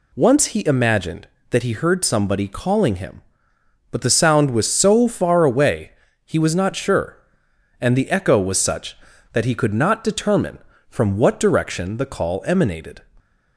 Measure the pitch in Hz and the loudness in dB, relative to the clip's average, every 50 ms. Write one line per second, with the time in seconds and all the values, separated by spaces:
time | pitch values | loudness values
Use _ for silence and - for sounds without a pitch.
0 | _ _ _ 127 143 220 277 294 - - - 208 - 156 139 127 123 113 110 104 | _ _ _ 2 4 4 4 4 2 0 -2 -2 0 0 2 2 2 2 2 0
1 | 87 85 85 - - _ _ _ _ _ - 120 120 123 110 - 160 170 190 180 | -2 -4 -10 -12 -16 _ _ _ _ _ -2 -2 -2 -2 -6 -2 -2 -2 0 0
2 | - - 123 107 101 92 98 98 101 98 - - - 185 202 220 202 131 95 87 | -2 -2 0 0 0 0 -2 -2 -4 -6 -8 -8 -4 -2 0 0 0 0 -2 -4
3 | 95 64 52 - _ _ _ _ _ _ _ _ _ _ _ _ _ _ - 117 | -8 -14 -14 -20 _ _ _ _ _ _ _ _ _ _ _ _ _ _ -10 -4
4 | - 123 - - 175 160 151 151 147 139 120 110 101 - - - - 196 208 233 | -2 0 2 2 4 4 4 4 2 2 0 -2 -2 -2 -2 2 4 4 4 4
5 | 247 233 - - 185 175 175 175 165 143 110 131 147 123 85 78 80 - _ _ | 2 0 0 -4 -2 2 2 4 4 2 2 2 2 2 0 -2 -8 -18 _ _
6 | _ _ _ _ _ _ - 160 156 160 156 185 190 190 165 - - - 196 143 | _ _ _ _ _ _ -2 0 0 0 0 0 -2 -2 -4 -4 -2 0 0 0
7 | - - - _ _ _ _ _ _ _ _ _ _ _ _ _ 127 123 123 135 | 0 -4 -14 _ _ _ _ _ _ _ _ _ _ _ _ _ 0 0 2 2
8 | 131 - 165 190 - - 139 107 92 95 95 - - - 78 - - - - - | 0 0 -2 0 2 4 2 4 2 0 -2 -2 -2 -2 -4 -6 -10 -14 -18 -18
9 | - - - _ _ _ - 117 113 131 117 - - 110 101 110 143 196 226 - | -20 -20 -20 _ _ _ -4 -2 -2 -2 -2 -2 -2 -2 0 0 0 0 -2 -2
10 | - 220 208 - - 208 208 170 98 71 - - - - _ _ _ _ - - | -2 -4 -4 -2 -2 0 0 0 0 -4 -8 -16 -20 -20 _ _ _ _ -2 -2
11 | 117 101 98 101 131 180 - - - 202 147 98 82 - - - 90 90 107 117 | 0 0 2 2 2 2 2 2 0 2 2 2 0 -2 -8 -8 -6 -6 -4 -6
12 | 135 - - - 87 82 90 95 - 131 180 190 160 104 82 80 76 - - - | -6 -8 -4 -6 -4 -4 -4 -4 -2 -2 0 2 2 0 -2 -6 -10 -14 -18 -20
13 | _ _ _ - _ _ _ _ _ _ _ | _ _ _ -20 _ _ _ _ _ _ _